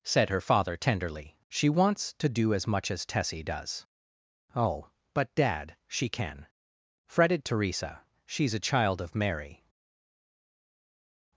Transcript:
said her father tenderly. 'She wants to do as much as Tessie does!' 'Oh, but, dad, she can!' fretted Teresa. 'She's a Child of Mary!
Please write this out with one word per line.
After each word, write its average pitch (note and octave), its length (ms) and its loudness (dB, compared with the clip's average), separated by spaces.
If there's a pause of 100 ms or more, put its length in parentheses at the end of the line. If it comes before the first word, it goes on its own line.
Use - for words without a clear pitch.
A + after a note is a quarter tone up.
said A2+ 260 2
her F#2+ 120 0
father G2 360 2
tenderly. E2+ 600 -2 (120)
'She - 200 2
wants F#3 440 0
to - 160 0
do A2 240 2
as G2 140 0
much G#2 220 0
as F#2 160 -4
Tessie E2 380 -4
does!' D2+ 420 -8 (680)
'Oh, F2 340 0 (240)
but, C#3 220 -2
dad, E2 400 0 (120)
she - 220 -4
can!' D2 380 -8 (580)
fretted E3 380 2
Teresa. G2 580 -2 (240)
'She's C3 280 0
a A2 60 -2
Child G2+ 420 2
of E2+ 140 -8
Mary! E2+ 480 -2 (1700)